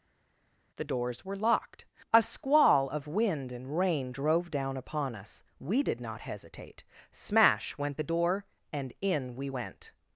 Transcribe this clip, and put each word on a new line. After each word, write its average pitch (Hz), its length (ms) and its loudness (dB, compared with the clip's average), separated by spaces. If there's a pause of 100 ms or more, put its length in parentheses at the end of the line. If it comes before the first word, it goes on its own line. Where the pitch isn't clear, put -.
(760)
The - 80 -6
doors 123 400 -2
were 190 120 -6
locked. 214 500 -2 (260)
A 226 100 8
squall 220 680 4
of 147 180 -4
wind 156 440 -2
and 127 260 -6
rain 160 340 0
drove 156 400 0
down 135 280 -2
upon 135 380 -4
us. - 280 -8 (160)
We 196 220 0
did 135 180 0
not 113 220 -6
hesitate. - 600 -10 (260)
Smash 180 680 2
went 143 200 -2
the 156 80 -2
door, 170 420 0 (260)
and 135 300 -4
in 139 340 -2
we 139 140 -4
went. 123 460 -6 (220)